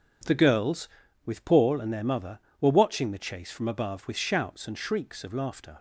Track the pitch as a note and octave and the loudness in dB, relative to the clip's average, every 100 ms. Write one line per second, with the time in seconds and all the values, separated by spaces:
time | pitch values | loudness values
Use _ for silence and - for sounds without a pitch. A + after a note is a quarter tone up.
0 | _ _ - C#3 D#3 A2+ A2+ E3+ - _ | _ _ -2 4 6 4 0 -4 -10 _
1 | _ _ - A#2 - E3 A#2 D3 A2 A2 | _ _ -10 -10 4 6 6 0 -4 -4
2 | A2+ B2+ F2+ G#2+ _ _ C#3+ D3+ G#3+ - | -2 -4 -6 -16 _ _ 4 6 4 0
3 | B2 G2 - F#2 E2+ - A2+ G#2+ G#2+ F#2+ | -6 -6 -10 -12 -14 -6 -6 -4 -6 -6
4 | - G#2+ - F#3 G2 - - G#2+ - G#3+ | -8 -6 -2 -2 -2 -8 -12 -10 -4 -4
5 | C3 - F#2+ A#2+ C3+ - - D2+ | -4 -14 -8 -6 -6 -10 -20 -20